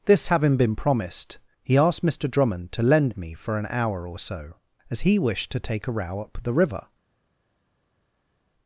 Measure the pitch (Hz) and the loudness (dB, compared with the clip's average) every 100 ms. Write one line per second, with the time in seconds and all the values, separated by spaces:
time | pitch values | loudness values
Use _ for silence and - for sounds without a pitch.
0 | - 202 - 170 147 131 120 107 147 123 | 4 4 4 2 4 4 2 2 0 0
1 | 90 - - - _ _ - 131 165 - | -2 -6 -8 -14 _ _ 2 4 4 2
2 | 170 - 143 139 127 90 87 - 117 151 | -2 0 -2 2 0 -2 -8 -2 4 4
3 | 139 95 82 80 - 107 107 123 117 95 | 2 -2 -10 -10 -6 -4 -4 -2 -2 -4
4 | 87 87 - 90 76 - _ _ _ - | -8 -4 -4 -4 -12 -18 _ _ _ 0
5 | 160 208 131 95 - 123 - 110 131 110 | 2 2 0 -2 -4 -4 -4 -6 -4 -6
6 | 87 98 107 - 120 127 175 101 - _ | -6 -8 -8 -8 -2 0 0 -2 -12 _
7 | _ _ _ _ _ _ _ _ _ _ | _ _ _ _ _ _ _ _ _ _
8 | _ _ _ _ _ _ | _ _ _ _ _ _